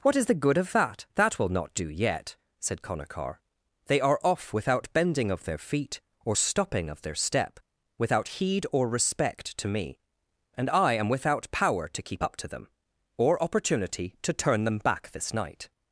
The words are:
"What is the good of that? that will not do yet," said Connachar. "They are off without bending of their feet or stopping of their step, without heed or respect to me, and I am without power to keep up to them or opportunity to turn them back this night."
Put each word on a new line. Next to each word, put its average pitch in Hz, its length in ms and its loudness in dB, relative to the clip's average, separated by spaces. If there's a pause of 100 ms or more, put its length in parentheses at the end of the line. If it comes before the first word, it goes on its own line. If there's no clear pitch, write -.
"What 277 140 4
is 269 100 4
the 185 160 2
good 139 160 6
of 185 140 0
that? 147 420 0
that 214 240 2
will 101 120 2
not 87 260 -2
do 85 120 -4
yet," 85 480 -2 (240)
said - 220 -4
Connachar. 73 560 -6 (480)
"They 139 160 2
are 139 220 4
off - 280 0
without 117 420 0
bending 156 360 2
of - 160 -2
their 78 140 -4
feet - 420 -4 (240)
or 107 100 0
stopping 98 560 0
of 76 120 -10
their 78 140 -8
step, - 440 -2 (380)
without 113 420 0
heed 190 320 0
or 127 160 2
respect - 680 -2
to - 100 -6
me, 98 320 -4 (540)
and 127 160 -2
I 160 240 4
am 107 160 2
without 135 420 -2
power 101 380 0
to - 120 -8
keep - 220 -6
up - 140 -4
to - 120 -10
them - 220 -12 (480)
or 135 240 4
opportunity 113 800 -2
to - 120 -2
turn 110 320 2
them 110 120 0
back - 360 -2
this - 200 -6
night." 104 340 -6 (240)